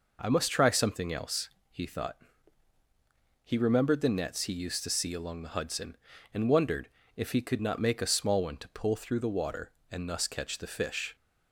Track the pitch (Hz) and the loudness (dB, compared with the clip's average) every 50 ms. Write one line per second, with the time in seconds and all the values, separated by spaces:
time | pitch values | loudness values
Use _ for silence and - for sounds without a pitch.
0 | _ _ _ - - 107 131 170 - - - - 139 123 - - 117 107 - - | _ _ _ -6 0 2 2 2 2 2 4 6 6 6 6 4 0 0 0 -2
1 | 90 85 80 64 - - - - - - _ _ _ _ _ - 87 82 - - | -4 -4 -4 -6 -6 -4 -6 -6 -6 -8 _ _ _ _ _ -8 -8 -6 -6 -6
2 | - 67 - _ - _ _ _ _ _ _ _ _ _ _ _ _ _ _ _ | -6 -6 -8 _ -20 _ _ _ _ _ _ _ _ _ _ _ _ _ _ _
3 | _ _ _ _ _ _ _ _ _ - 123 117 120 113 117 123 139 139 151 143 | _ _ _ _ _ _ _ _ _ -2 0 2 4 6 6 6 6 6 4 4
4 | 143 131 104 90 87 - - - - - 92 87 87 87 - - - 87 - - | 4 2 2 2 0 -2 -4 -4 -4 -4 -4 -4 -4 -4 -4 -4 -2 -2 -2 -2
5 | - 85 85 85 82 85 85 85 82 82 - 92 78 78 - - - 82 - _ | -2 -2 -4 -4 -6 -6 -6 -8 -10 -4 -4 -4 -4 -4 -6 -6 -6 -8 -12 _
6 | _ - - - - - - 107 110 117 139 160 160 120 82 69 65 - _ _ | _ -20 -20 -20 -20 -6 -4 0 4 4 4 4 4 2 -2 -4 -4 -10 _ _
7 | _ _ _ - 113 - - 123 120 - 127 104 107 107 - - 113 117 117 - | _ _ _ -8 -6 0 0 -2 0 0 -2 -2 0 -2 -2 0 0 0 0 0
8 | - - - - - 101 101 98 90 80 73 - - - _ - - 107 110 - | 0 0 0 2 2 2 2 4 2 0 -4 -10 -12 -14 _ -2 0 0 0 0
9 | - - 123 117 117 113 101 92 82 71 - - - - _ _ _ _ - 87 | -2 -2 -2 0 0 0 0 0 -2 -2 -4 -8 -10 -12 _ _ _ _ -8 -6
10 | 87 87 85 - - - - - 73 - - - 85 - - - 87 67 - - | -4 -4 -2 -2 -2 -4 -2 -6 -6 -6 -6 -8 -8 -10 -2 -2 -2 -2 0 -6
11 | - - - _ _ _ _ _ _ _ | -6 -6 -10 _ _ _ _ _ _ _